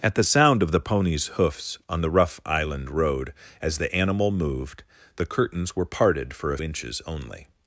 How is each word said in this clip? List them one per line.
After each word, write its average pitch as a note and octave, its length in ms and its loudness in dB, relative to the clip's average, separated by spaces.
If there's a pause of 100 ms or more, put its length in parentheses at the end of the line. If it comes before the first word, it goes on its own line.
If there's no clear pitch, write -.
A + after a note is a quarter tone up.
At G#2+ 120 0
the A2+ 80 4
sound C#3 400 6
of D#2+ 80 0
the E2+ 80 4
pony's F2+ 480 0
hoofs - 500 -2 (100)
on E2+ 140 -2
the D#2+ 80 0
rough F2 340 2
island D2+ 460 -2
road, C#2 440 -2 (280)
as D#2+ 160 -2
the - 160 -2
animal G2 380 2
moved, C#2+ 520 -4 (340)
the E2+ 100 -4
curtains F2 480 -2
were F#2 100 -2
parted D2 480 0
for D2 180 -4
a C#2+ 100 -2
inches D#2 460 -6
only. C2+ 400 -10 (200)